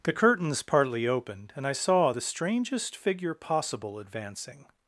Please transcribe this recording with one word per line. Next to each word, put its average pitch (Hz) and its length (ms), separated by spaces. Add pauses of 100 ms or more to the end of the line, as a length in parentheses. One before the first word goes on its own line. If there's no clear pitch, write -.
The 165 100
curtains 180 500
partly 123 440
opened, 104 480
and 135 120
I 139 60
saw 175 380
the 120 120
strangest 233 720
figure 180 400
possible 110 640
advancing. 107 680 (180)